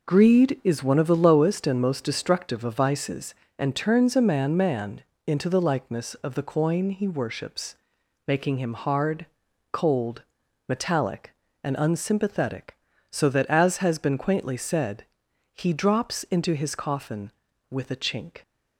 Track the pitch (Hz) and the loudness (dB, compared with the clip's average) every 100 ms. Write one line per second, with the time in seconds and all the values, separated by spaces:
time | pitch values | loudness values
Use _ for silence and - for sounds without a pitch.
0 | - 185 220 240 262 277 190 135 131 139 | 4 6 8 8 4 2 -2 0 2 2
1 | 160 170 170 156 160 - 151 127 127 139 | 4 4 6 6 4 0 -2 0 0 -2
2 | - 143 - 180 - 117 120 113 135 143 | -4 -4 0 -2 0 -6 -4 -2 0 0
3 | - - - - _ - 139 131 - 240 | -6 -10 -12 -18 _ -6 -4 -2 2 2
4 | 247 262 226 143 135 170 190 120 101 123 | 4 4 2 2 0 2 0 -2 -6 -10
5 | _ _ - 143 175 185 170 135 _ 117 | _ _ -4 -4 0 0 2 -2 _ -8
6 | - - 147 139 139 156 156 175 190 190 | -8 -10 -6 -6 -4 -2 0 0 -2 -2
7 | 202 151 113 - 110 - - - _ _ | -4 -2 -6 -6 -12 -12 -14 -16 _ _
8 | _ _ - 139 147 131 123 110 147 139 | _ _ -4 -2 -2 -4 -4 -6 -2 0
9 | 151 160 165 _ _ _ _ - 165 131 | 0 -4 -12 _ _ _ _ -2 2 2
10 | 117 120 _ _ _ _ - 127 - 170 | -2 -8 _ _ _ _ -6 -6 0 0
11 | 104 - - _ _ _ 143 135 151 165 | 0 -6 -18 _ _ _ -6 0 0 0
12 | - 214 208 - 123 92 - _ _ _ | -2 -2 -2 -2 -4 -6 -16 _ _ _
13 | _ - 147 135 131 156 180 - 185 160 | _ 0 0 2 2 4 4 2 -2 0
14 | 147 135 - 190 - 123 - 165 117 104 | -2 -2 0 -2 -2 -6 -2 -2 -2 -6
15 | _ _ _ _ _ - 175 147 202 214 | _ _ _ _ _ -6 -4 0 0 0
16 | 240 - - 180 170 151 147 - - 147 | -2 -10 -2 -2 0 -2 -4 -6 -4 -6
17 | - 107 101 _ _ _ _ 131 123 127 | -6 -10 -10 _ _ _ _ -8 -6 -6
18 | - 123 165 - _ _ _ | -6 -6 -12 -18 _ _ _